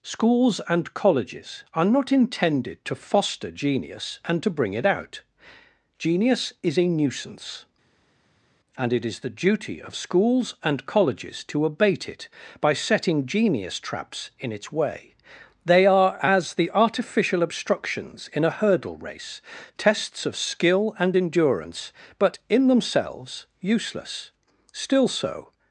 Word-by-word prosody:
Schools 240 0 +2
and 170 -1 -1
colleges 400 +1 -1
are 165 +1 +3
not 270 +6 +2
intended 190 - +1
to - - -4
foster - - -1
genius 130 +9 -4
and 170 0 -1
to 215 - 0
bring 145 - -2
it - - -4
out. - - -1 0.8
Genius 215 +10 +1
is 175 -4 -1
a 175 - +4
nuisance, 150 -7 -4 1.1
and 125 -2 -3
it 120 -1 0
is 110 -5 -6
the 130 - -7
duty 195 - -1
of - - -14
schools 235 +6 +1
and 145 -5 -2
colleges 205 -3 -1
to 150 0 -2
abate 160 +6 +1
it 460 - -13 0.3
by - - +3
setting 175 - +1
genius 185 - 0
traps - - -9
in - - -6
its 105 -1 -11
way. - - -4 0.5
They 180 +3 +7
are 190 -1 +5
as 190 -5 +2
the 170 -1 +1
artificial 215 -3 +1
obstructions 170 - -4
in 150 - 0
a 165 - +4
hurdle 180 - 0
race, - - -12 0.4
tests - - +1
of - - -4
skill 195 +5 +1
and 185 +1 +2
endurance, 160 - 0 0.2
but - - +2
in 235 +5 +4
themselves 215 - 0 0.2
useless. 210 +2 -3 0.4
Still, 275 - +2
so - - -5
180 Hz, 135 wpm, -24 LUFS, 150-220 Hz, 1.1 s, They